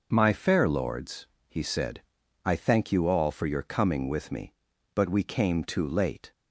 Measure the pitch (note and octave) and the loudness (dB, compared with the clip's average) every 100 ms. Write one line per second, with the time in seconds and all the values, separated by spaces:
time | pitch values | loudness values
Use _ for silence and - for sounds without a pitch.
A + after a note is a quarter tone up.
0 | _ A2+ A2 G2+ - F#3+ G#2 C#2 B1 A#1 | _ 4 4 2 2 4 4 0 -2 -6
1 | - - - _ _ E2 D#2 - B1+ A#1 | -10 -14 -18 _ _ -6 -4 -4 -4 -8
2 | _ _ _ _ F#2+ F2 - A2+ - F#2+ | _ _ _ _ 0 0 4 2 2 0
3 | E2 F2+ D2+ - D#2 C#2+ - - G2+ D2 | 2 2 0 -2 -4 -4 -4 -2 0 0
4 | C2 D2 - A#1 G1+ _ _ _ _ - | -2 -4 -6 -10 -10 _ _ _ _ -2
5 | F#2 F2+ - - G2 E2+ - - D2+ E2+ | 0 0 -2 -2 0 0 -2 -4 -2 -2
6 | F2+ - - _ _ | -2 -4 -20 _ _